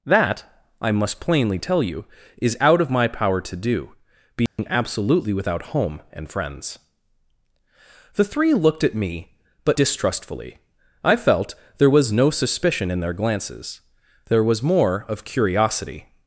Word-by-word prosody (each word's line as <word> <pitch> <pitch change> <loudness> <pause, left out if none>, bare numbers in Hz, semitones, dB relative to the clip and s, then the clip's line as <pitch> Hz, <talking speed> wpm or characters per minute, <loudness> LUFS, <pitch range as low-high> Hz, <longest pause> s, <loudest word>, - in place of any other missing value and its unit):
"That, - - +3 0.4
I 115 - 0
must 105 -1 -1
plainly 120 - +1
tell 180 - 0
you, 90 -8 -6 0.4
is 120 0 0
out 155 +5 +6
of 170 - -1
my 125 -2 +3
power 100 -5 -1
to 95 - -9
do; 115 +7 -3 0.4
being 115 -2 -3
absolutely 115 - 0
without 95 -4 -4
home 75 0 -2
and 80 +1 -12
friends." 70 0 -7 1.4
The 205 - +4
three 310 +9 +2
looked 160 - +2
at - - +2
me, 85 -6 -6 0.3
but - - +2
distrustfully; 60 - -1 0.4
I - - +5
felt - - +1 0.2
there 140 -1 +6
was 140 -6 +4
no 130 +6 +5
suspicion 130 - 0
in 90 -1 -3
their 85 +1 -3
glances: 100 - -5 0.5
there 115 -1 +4
was 115 0 +1
more 140 - +2
of 110 -1 -8
curiosity. 110 -1 -1
110 Hz, 150 wpm, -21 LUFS, 95-140 Hz, 1.4 s, out